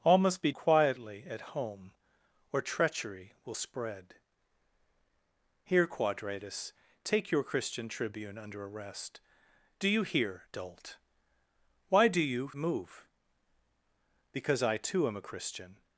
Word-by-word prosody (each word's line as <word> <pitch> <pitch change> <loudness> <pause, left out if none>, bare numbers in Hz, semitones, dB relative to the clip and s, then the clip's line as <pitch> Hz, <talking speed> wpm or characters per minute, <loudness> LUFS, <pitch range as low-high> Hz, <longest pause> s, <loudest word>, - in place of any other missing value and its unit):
All 175 +2 +10
must 190 -1 +3
be - - +3
quietly 130 -10 +4
at 110 - -10
home, 100 -4 -6 0.6
or - - +1
treachery 95 0 -1
will - - -8
spread. 105 -6 -6 1.5
Here, 180 -1 +5
Quadratus, 100 - -4 0.3
take 215 -2 +1
your 145 -5 +3
Christian 115 -2 -2
tribune 105 -1 -6
under 105 -2 -10
arrest. 100 -1 -9 0.6
Do 195 - +2
you 215 +2 +5
hear, 95 - 0
dolt? 90 -1 -11 0.9
Why 205 +5 +9
do 175 -6 +3
you 135 0 -1
move?"" 145 - -4 1.2
Because - - 0
I 110 - +3
too 180 - +1
am 105 - -4
a - - -8
Christian 95 +1 -8
110 Hz, 120 wpm, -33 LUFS, 100-165 Hz, 1.5 s, All